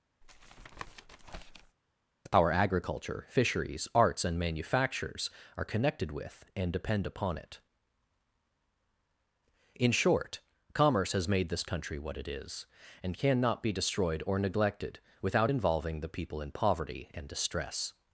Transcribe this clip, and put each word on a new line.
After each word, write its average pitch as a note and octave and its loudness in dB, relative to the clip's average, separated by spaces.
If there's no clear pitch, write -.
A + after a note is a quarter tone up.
Our E2+ 6
agriculture, F#2 0
fisheries, - -2
arts, A2+ 4
and E2+ 0
manufactures F2 -4
are - -4
connected A2 -2
with - -10
and F2+ -2
depend F#2+ -2
upon F2+ -4
it. - -14
In B2 4
short, - 2
commerce B2+ 4
has F#2 0
made F#2 2
this - -4
country D#2+ -6
what C#2+ -6
it C#2 -10
is, C#2+ -10
and F2+ -4
cannot B2+ 2
be A2 0
destroyed F2 0
or G2 4
neglected G2+ 2
without A2 4
involving E2 2
the D#2 -4
people D#2+ -6
in C#2+ -8
poverty E2+ 0
and C#2+ -10
distress. - -6